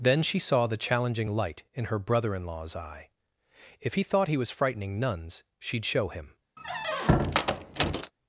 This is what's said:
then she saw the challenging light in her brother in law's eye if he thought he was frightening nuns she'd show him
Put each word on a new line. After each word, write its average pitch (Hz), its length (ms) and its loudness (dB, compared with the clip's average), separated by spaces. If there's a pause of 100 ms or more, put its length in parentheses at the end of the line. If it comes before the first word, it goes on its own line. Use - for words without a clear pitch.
then 131 220 6
she 190 160 0
saw 123 260 4
the 110 160 -2
challenging 117 480 2
light 104 460 -2
in 120 120 -4
her 110 140 -2
brother 113 340 2
in 90 120 -4
law's 82 280 -8
eye 78 360 -10 (720)
if - 140 -4
he 196 80 2
thought 196 260 2
he 151 80 2
was 123 120 0
frightening 104 480 -2
nuns 92 460 -4 (160)
she'd 113 260 -4
show 113 220 0
him 78 280 -10 (1900)